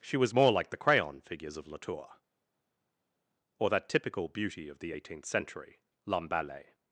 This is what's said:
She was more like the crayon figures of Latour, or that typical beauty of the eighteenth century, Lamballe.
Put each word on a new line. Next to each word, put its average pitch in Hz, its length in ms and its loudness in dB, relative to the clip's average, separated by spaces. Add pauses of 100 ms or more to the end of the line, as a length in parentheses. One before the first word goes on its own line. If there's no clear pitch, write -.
She - 160 -4
was 123 160 4
more 127 200 8
like 90 180 2
the - 80 -8
crayon 82 440 2
figures 78 360 -10
of 76 100 -12
Latour, 76 400 -10 (1500)
or 107 120 0
that 98 200 0
typical - 400 -2
beauty 92 400 -6
of 71 120 -16
the 82 120 -8
eighteenth 78 360 -12
century, - 540 -6 (260)
Lamballe. 80 640 -4 (200)